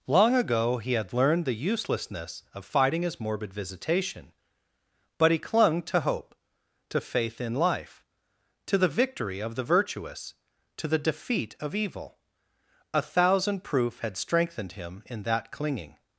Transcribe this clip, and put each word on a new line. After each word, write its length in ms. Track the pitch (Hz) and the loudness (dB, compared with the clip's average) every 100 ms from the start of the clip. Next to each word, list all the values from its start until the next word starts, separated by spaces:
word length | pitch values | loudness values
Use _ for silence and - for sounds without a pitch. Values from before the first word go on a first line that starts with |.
| - | 4
Long 280 | 151 226 | 4 6
ago 420 | 254 165 113 117 123 | 4 2 2 2 0
he 160 | 110 | 0
had 200 | 117 101 | -2 0
learned 320 | 123 135 170 | 2 4 4
the 80 | 143 | 0
uselessness 880 | 110 156 220 - 117 - 90 82 - _ | -2 -2 -2 -2 -2 -2 -8 -8 -12 _
of 120 | 101 | -14
fighting 380 | - 147 135 165 | -2 2 2 2
his 160 | 175 - | -4 -4
morbid 340 | 107 107 104 | -4 -4 -4
visitation. 800 | 95 92 95 - 175 185 90 69 _ _ _ _ _ _ _ _ _ | -6 -8 -6 -2 0 -2 -10 -16 _ _ _ _ _ _ _ _ _
But 140 | 160 | 4
he 60 | 165 | 4
clung 460 | - 226 196 160 | 0 4 4 4
to 180 | 165 175 | 0 0
hope, 340 | 139 92 - _ _ _ _ _ _ | 0 -2 -6 _ _ _ _ _ _
to 100 | - | -6
faith 400 | - 127 117 - | -2 -2 -2 -4
in 140 | 120 | -4
life, 500 | 123 180 110 78 - _ _ _ _ _ _ - | 0 0 0 -8 -20 _ _ _ _ _ _ -2
to 120 | 190 | 2
the 100 | 180 | 4
victory 520 | 156 254 - 107 95 | 4 0 0 -4 -2
of 160 | 110 117 | -4 -4
the 80 | |
virtuous, 680 | 123 180 - 104 80 73 - _ _ _ _ - | 2 2 2 -6 -8 -10 -16 _ _ _ _ -8
to 120 | 147 | -2
the 100 | 151 | 2
defeat 580 | 147 - - 226 110 - | 0 -2 -4 -2 -2 -6
of 140 | 151 | -6
evil. 420 | 196 208 98 78 _ _ _ _ _ _ _ _ | -4 -4 -6 -10 _ _ _ _ _ _ _ _
A 80 | 151 | -2
thousand 640 | - - 180 190 190 196 | 0 2 4 2 0 -4
proof 380 | - 135 120 - | -2 0 0 -2
had 160 | 110 98 | -6 -6
strengthened 560 | - 170 170 - 95 | 0 0 0 -4 -8
him 300 | 98 87 92 | -8 -8 -10
in 180 | - 113 | -10 -6
that 280 | 104 113 - | -2 -2 -4
clinging. 460 | - 151 123 76 - _ | -6 -4 -4 -8 -18 _